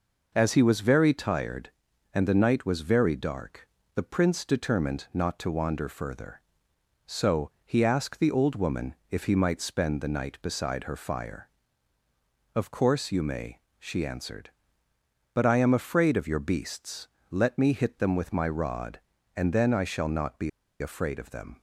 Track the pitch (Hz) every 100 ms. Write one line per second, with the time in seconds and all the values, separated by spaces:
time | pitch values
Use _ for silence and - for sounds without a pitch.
0 | _ _ _ 113 113 143 117 110 104 147
1 | 156 139 - 82 58 64 - _ _ _
2 | _ 98 95 98 110 131 95 85 76 117
3 | 104 69 80 67 57 - _ _ _ -
4 | - - 175 170 - 135 - 107 71 69
5 | - 90 87 - 92 80 80 76 71 -
6 | 71 60 55 - _ _ _ _ _ _
7 | _ - 110 80 73 _ _ 117 113 135
8 | - - 160 131 143 117 87 64 64 -
9 | _ 90 - 95 92 82 - - 82 73
10 | 71 73 67 - 87 - 71 65 - 69
11 | - 65 57 52 - _ _ _ _ _
12 | _ _ _ _ _ 117 104 - 127 143
13 | - 92 73 64 58 - _ _ - 92
14 | 73 64 - 52 - _ _ _ _ _
15 | _ _ _ 120 117 120 123 127 - 170
16 | 165 113 76 76 76 85 53 - - -
17 | - _ _ 90 123 - 135 135 120 _
18 | 98 90 85 90 82 78 73 60 58 -
19 | _ _ _ - 90 110 120 117 90 -
20 | 78 78 73 _ 78 _ _ _ 67 -
21 | 80 67 - 60 50 -